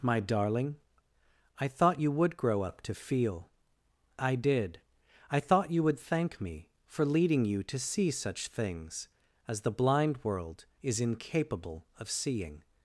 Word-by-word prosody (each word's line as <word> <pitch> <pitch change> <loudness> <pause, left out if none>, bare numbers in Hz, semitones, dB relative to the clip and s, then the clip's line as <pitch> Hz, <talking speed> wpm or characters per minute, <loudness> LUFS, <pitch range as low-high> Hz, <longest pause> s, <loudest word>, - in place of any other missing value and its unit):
"My 120 -3 +3
darling, 110 +7 0 0.8
I 135 - +1
thought 165 +5 +4
you 150 -1 +3
would 165 +4 +2
grow 110 -5 +2
up 90 -2 -7
to - - -5
feel 115 -10 -2 0.7
I 130 0 +1
did; 120 -9 +1 0.5
I 145 0 +2
thought 185 0 +4
you 165 -1 +4
would 155 -2 +3
thank 165 -3 -2
me 85 -4 -9 0.2
for 155 - 0
leading 155 -3 +4
you 100 -2 -1
to 135 - -5
see 170 +8 +1
such 135 - -3
things 85 -8 -6 0.4
as 110 -2 -4
the 120 - 0
blind 135 +4 +3
world 95 -6 -5 0.2
is 125 -4 0
incapable 115 - -3
of - - -11
seeing. 90 - -3
125 Hz, 155 wpm, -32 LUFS, 100-150 Hz, 0.8 s, thought